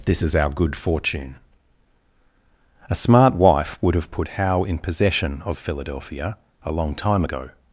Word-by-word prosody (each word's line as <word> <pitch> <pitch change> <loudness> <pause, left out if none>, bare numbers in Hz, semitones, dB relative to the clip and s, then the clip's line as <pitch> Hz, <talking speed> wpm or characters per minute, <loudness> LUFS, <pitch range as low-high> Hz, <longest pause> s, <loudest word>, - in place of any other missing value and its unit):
This - - +5
is 80 - +2
our 75 -2 +2
good 75 0 -2
fortune. 70 -4 -3 1.5
A - - -1
smart 125 0 +7
wife 85 -5 +4
would 90 0 +2
have 85 -1 -3
put - - -6
Howe 95 -1 -1
in 85 -4 -5
possession 85 -6 0
of - - -5
Philadelphia 70 -1 -8 0.3
a 80 - -5
long 80 -2 -4
time 105 -4 0
ago." 65 -5 -6
80 Hz, 155 wpm, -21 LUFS, 70-95 Hz, 1.5 s, smart